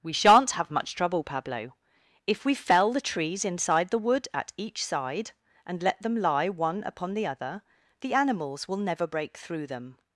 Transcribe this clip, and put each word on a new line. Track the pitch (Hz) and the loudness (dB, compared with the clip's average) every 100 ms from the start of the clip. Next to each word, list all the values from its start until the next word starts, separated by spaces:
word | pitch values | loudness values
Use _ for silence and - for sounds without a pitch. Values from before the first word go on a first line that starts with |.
"We | 165 | -6
shan't | - 208 226 269 | 4 8 8 8
have | - 165 | -4 -2
much | 147 - | -2 -4
trouble, | - 175 175 | -2 0 0
Pablo; | - 139 135 120 117 _ _ _ _ _ | -2 -8 -6 -8 -10 _ _ _ _ _
if | - 208 | -4 -2
we | 277 | 0
fell | 277 - 233 208 | -2 4 4 6
the | 247 | 0
trees | - - 160 185 | -2 -4 -4 -2
inside | 196 175 - 160 180 | -4 -2 2 2 2
the | 233 | 0
wood | 220 269 - | 2 0 0
at | 143 - - | -6 -6 -8
each | 214 - | -10 -6
side, | - 151 127 160 226 _ _ _ | -4 -4 -2 -6 -8 _ _ _
and | - 175 | -10 -2
let | 185 - | -2 0
them | 226 | -2
lie | 233 180 143 175 | 0 2 2 0
one | 175 165 190 | 0 -2 -2
upon | - - 180 | -8 -6 -6
the | 208 196 | -2 -4
other, | - 131 196 _ _ _ _ | -4 -8 -10 _ _ _ _
the | 262 | -2
animals | 262 277 202 147 139 - | 2 2 0 -4 -6 -6
will | 196 | -4
never | 196 165 | -2 -2
break | 165 156 156 - | -2 -2 -6 -12
through | - 165 143 | -8 -6 -6
them." | 127 123 127 _ | -8 -10 -18 _